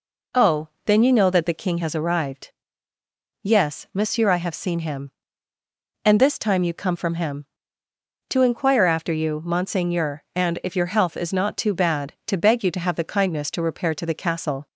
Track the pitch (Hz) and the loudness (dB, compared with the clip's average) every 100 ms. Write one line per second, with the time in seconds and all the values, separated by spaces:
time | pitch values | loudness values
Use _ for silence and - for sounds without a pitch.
0 | _ _ _ 254 208 151 156 _ - 214 | _ _ _ 2 4 2 -4 _ 2 4
1 | 247 247 190 175 165 165 185 170 165 156 | 6 6 4 4 0 -2 -2 -2 -2 -2
2 | 165 175 139 139 - _ _ _ _ _ | 0 -2 -2 -8 -18 _ _ _ _ _
3 | _ _ _ _ 196 214 151 - - 185 | _ _ _ _ 0 2 2 -4 -8 -4
4 | 208 - 214 175 170 - 185 170 160 139 | -2 0 2 2 -2 -4 -4 -4 -4 -6
5 | 139 _ _ _ _ _ _ _ _ _ | -10 _ _ _ _ _ _ _ _ _
6 | 214 208 277 - 214 185 175 170 190 175 | 2 4 4 2 0 0 0 -2 -4 -2
7 | 170 170 160 143 143 _ _ _ _ _ | -2 -2 -4 -6 -12 _ _ _ _ _
8 | _ _ _ 262 254 240 269 262 180 165 | _ _ _ 2 2 2 2 4 2 0
9 | - 156 156 151 170 180 190 190 175 175 | -2 -2 0 -2 -2 -2 -2 -2 0 0
10 | 151 143 _ 180 180 170 180 185 175 208 | -2 -6 _ -4 -2 -2 -4 -2 0 0
11 | 180 - 170 185 196 - 214 175 175 151 | 0 -2 -4 -2 -2 -2 -4 0 0 0
12 | 143 _ - 180 208 220 185 180 175 170 | -6 _ -6 2 2 2 -2 -2 -2 -2
13 | 160 202 190 160 147 - 165 - 170 156 | -2 -2 0 -2 -4 -2 -4 -2 -4 -2
14 | 165 156 180 165 - 139 143 | -4 -4 -4 -4 -4 -4 -8